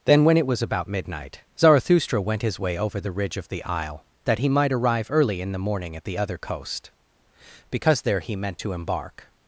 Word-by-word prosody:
Then, 145 0 +8
when 165 0 +7
it 160 -4 +3
was 125 -4 0
about 85 -2 -2
midnight, 90 -8 -7 0.2
Zarathustra 160 - +6
went 110 +2 -2
his 110 -5 -2
way 90 -3 -2
over 105 +2 -3
the 100 0 -5
ridge 100 -1 -4
of - - -8
the - - -6
isle, 75 -1 -5 0.2
that 110 - +2
he 140 +3 +2
might 140 0 +3
arrive 120 -2 0
early 130 -12 +2
in 95 +1 -5
the 95 - -5
morning 95 -4 -4
at 80 - -13
the - - -5
other - - -3
coast; - - -7 0.8
because 155 -6 +2
there 100 - +1
he 95 +6 -6
meant 100 -3 -6
to 105 - -5
embark. 85 -2 -6
105 Hz, 215 wpm, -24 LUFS, 90-130 Hz, 0.8 s, Then